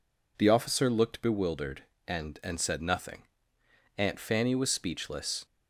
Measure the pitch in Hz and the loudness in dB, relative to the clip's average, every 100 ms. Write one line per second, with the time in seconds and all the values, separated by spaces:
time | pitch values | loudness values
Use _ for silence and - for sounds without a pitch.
0 | _ _ _ - 104 113 - - 131 113 | _ _ _ 4 6 6 4 0 2 4
1 | 113 - 117 104 90 78 71 67 - _ | 2 2 0 2 0 -2 -6 -8 -16 _
2 | - 87 78 73 90 85 - 78 85 87 | -6 -6 -6 -8 -8 -4 -2 -2 0 0
3 | - - _ _ _ _ _ _ _ - | -2 -14 _ _ _ _ _ _ _ 0
4 | 101 - - 110 120 127 131 - 92 78 | 0 0 -2 0 2 0 0 -2 -2 -6
5 | - 73 - - - _ | -6 -6 -6 -6 -10 _